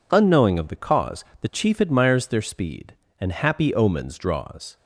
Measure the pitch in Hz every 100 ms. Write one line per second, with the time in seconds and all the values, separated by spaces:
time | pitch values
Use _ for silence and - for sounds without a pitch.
0 | _ 196 202 160 110 87 80 82 - 147
1 | 64 - - - - - 214 214 196 127
2 | 127 127 - 113 - - 87 55 - _
3 | _ _ 95 90 151 156 151 - 107 78
4 | 65 - 92 76 - - - -